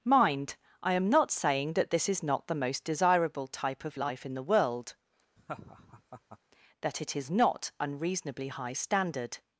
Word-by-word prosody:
Mind, 150 - +4 0.3
I 185 +1 +1
am 185 +3 +2
not 310 -2 +6
saying 145 0 +1
that - - +1
this 170 +3 +2
is 190 -3 0
not 140 -3 -1
the 165 - -2
most 135 -2 -2
desirable 165 -3 +3
type 135 +1 -5
of 150 -3 -8
life 135 -2 -4
in 135 - -7
the 130 - -6
world; 130 - +1 1.9
that - - -3
it - - -5
is 140 -1 -5
not 225 +8 +2
unreasonably 145 -2 -4
high 125 -2 -7
standard. 165 - -1
145 Hz, 155 wpm, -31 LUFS, 135-180 Hz, 1.9 s, not